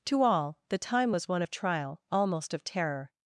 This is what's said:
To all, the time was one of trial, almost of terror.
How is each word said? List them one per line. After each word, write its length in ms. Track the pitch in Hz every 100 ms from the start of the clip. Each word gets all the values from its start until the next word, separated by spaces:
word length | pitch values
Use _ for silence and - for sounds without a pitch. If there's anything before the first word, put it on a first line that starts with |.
To 180 | - 277
all, 340 | 247 180 143 156 _
the 100 | 190
time 340 | - 247 247
was 160 | 180 -
one 160 | 180
of 100 | 170
trial, 520 | - 190 165 139 151 _
almost 400 | 196 202 165 -
of 140 | 160 -
terror. 460 | 190 160 139 135 _